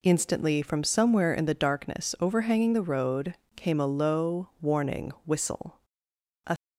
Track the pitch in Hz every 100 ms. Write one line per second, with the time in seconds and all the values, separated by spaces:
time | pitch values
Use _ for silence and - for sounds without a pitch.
0 | 185 170 - 170 156 151 147 151 151 -
1 | 233 220 170 - 156 151 143 143 - -
2 | - - 175 226 226 220 226 226 175 135
3 | 131 131 143 - _ - 180 151 139 143
4 | 151 156 165 175 185 _ 147 147 143 -
5 | - - 160 151 - - - _ _ _
6 | _ _ _ _ - 170 _